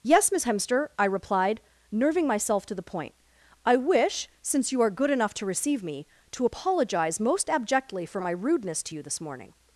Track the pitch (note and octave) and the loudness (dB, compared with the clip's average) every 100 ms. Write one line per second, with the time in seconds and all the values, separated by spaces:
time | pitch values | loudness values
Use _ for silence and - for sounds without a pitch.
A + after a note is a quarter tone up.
0 | A3 F4 - F#4 A#3+ G#3 - B3 D4 - | 6 6 6 2 0 -2 2 0 0 0
1 | G3+ F#3+ - F#3+ F#3+ A3 _ _ _ G#3+ | 0 0 0 2 2 0 _ _ _ 0
2 | C#4 E4+ G3+ G#3 - G3+ - F#3 - F3 | 2 2 0 0 0 0 -2 -10 -8 -8
3 | C3+ _ _ _ _ _ - B3 C4+ C#4+ | -8 _ _ _ _ _ 2 2 4 4
4 | E4 - - _ - D4 - B3+ A3+ F#3 | 4 -2 -10 _ -2 0 0 2 0 2
5 | C#4+ C4 G#3+ - G3 F3+ D4 C#4+ F3 C#3+ | 0 2 0 -2 -4 -2 -2 -2 -4 -10
6 | D#3 _ _ - A#3+ - F#4 F#4 A#3+ F3+ | -12 _ _ -2 -2 0 -2 0 0 0
7 | D#3+ E3 A3 G4+ - D4+ A3 C4 - F#3+ | 0 0 0 0 0 -2 0 -2 -2 -8
8 | E3 G3 F3+ F3 A#3 E4+ F#3 D#3 - D#3 | -6 -6 -4 -2 0 0 -2 -6 -6 -10
9 | D3 - D#3 B2+ F#2 _ _ | -8 -8 -8 -10 -14 _ _